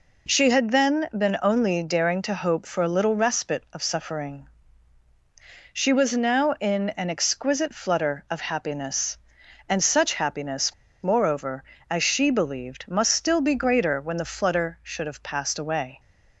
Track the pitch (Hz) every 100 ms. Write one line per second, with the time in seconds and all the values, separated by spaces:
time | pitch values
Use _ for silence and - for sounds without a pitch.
0 | _ _ - - 277 254 226 262 277 302
1 | 311 202 202 196 196 233 220 175 165 170
2 | 170 180 190 190 175 165 - - 170 175
3 | 214 214 226 226 - 151 _ 170 - 165
4 | - 156 143 139 139 - - - _ -
5 | _ _ _ - - - - - 262 269
6 | 262 240 233 247 302 - 208 202 196 -
7 | 180 165 - - 269 269 - - 196 170
8 | 151 143 _ 165 - 160 156 143 135 -
9 | - - - _ - - - 190 - 294
10 | 330 - 151 147 143 135 - - _ _
11 | 180 233 185 147 135 135 - - _ 170
12 | - - 285 240 151 131 123 139 - 185
13 | 226 - - 330 285 269 254 247 170 139
14 | 147 170 160 - 190 175 165 170 - -
15 | 151 139 - 147 139 - 151 156 127 131
16 | _ _ _ _